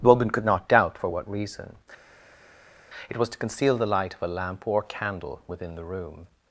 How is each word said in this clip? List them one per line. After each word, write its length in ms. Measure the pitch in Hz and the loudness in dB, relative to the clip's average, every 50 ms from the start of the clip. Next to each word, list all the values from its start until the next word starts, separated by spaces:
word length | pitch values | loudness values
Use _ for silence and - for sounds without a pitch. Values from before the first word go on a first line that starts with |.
The 60 | - | 10
woman 240 | 120 123 123 117 110 | 10 8 8 6 0
could 140 | - 120 107 | 0 0 2
not 240 | 110 98 90 - | 2 2 0 4
doubt 300 | - 123 113 98 82 - | 6 6 6 6 4 -2
for 140 | - - | -4 -6
what 220 | 90 87 87 - 101 | -4 -4 -4 -6 -6
reason. 480 | 101 101 104 101 - - - - 117 - _ - - - - - - - - - - - - - - - - - - - - - - - - - | -6 -6 -6 -8 -10 -14 -16 -16 -18 -20 _ -20 -20 -20 -20 -20 -20 -20 -20 -20 -20 -20 -20 -20 -20 -20 -20 -20 -20 -20 -20 -18 -18 -18 -12 -10
It 60 | - | -2
was 140 | 113 117 113 | -2 -2 -2
to 80 | - | -2
conceal 400 | - - 110 - - 143 139 127 | -6 -6 -6 -2 2 2 2 4
the 80 | 117 117 | 2 2
light 280 | 104 104 95 95 92 - | 0 0 0 -2 -4 -6
of 160 | - 95 87 | -6 -6 -6
a 20 | |
lamp 360 | 87 90 92 90 92 90 - | -4 -4 -4 -6 -6 -6 -4
or 140 | 110 104 104 | -2 -2 -2
candle 580 | 104 - - - 107 104 98 87 82 71 - - _ | -2 -4 -10 -8 -6 -6 -6 -6 -10 -12 -12 -14 _
within 280 | - 90 87 90 85 85 | -14 -12 -10 -10 -10 -10
the 100 | 82 82 | -12 -10
room. 420 | 85 92 95 87 78 80 80 85 _ _ _ _ _ | -8 -8 -8 -8 -10 -14 -16 -20 _ _ _ _ _